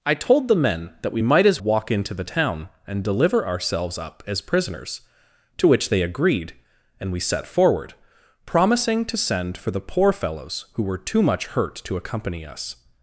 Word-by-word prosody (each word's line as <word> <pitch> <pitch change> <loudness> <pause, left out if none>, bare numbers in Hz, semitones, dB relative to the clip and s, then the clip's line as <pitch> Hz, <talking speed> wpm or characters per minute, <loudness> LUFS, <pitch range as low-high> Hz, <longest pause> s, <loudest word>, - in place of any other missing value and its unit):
I 150 +1 +3
told 255 - +3
the 225 - +6
men 95 - -1
that - - -3
we 115 - -1
might 145 - +5
as 200 -2 +5
walk 110 +1 0
into 105 -2 -1
the 95 -2 -6
town, 90 -2 -2 0.2
and 100 0 -5
deliver 165 - +2
ourselves 90 0 -2
up 80 -2 -11
as 100 -1 -3
prisoners; 180 +1 -2 0.6
to - - +4
which - - +5
they 95 - +2
agreed, 85 0 0 0.5
and 95 - -5
we 90 -1 -4
set - - -1
forward, - - +2 0.5
promising 225 +5 +3
to 230 - -4
send 90 - -1
for - - -5
the 95 - -4
poor 185 - +3
fellows 80 - -6
who - - -2
were 95 -2 -3
too 220 - +1
much - - +1
hurt - - -3
to - - -4
accompany 100 -7 -6
us. 70 -4 -9
100 Hz, 190 wpm, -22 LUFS, -, 0.6 s, the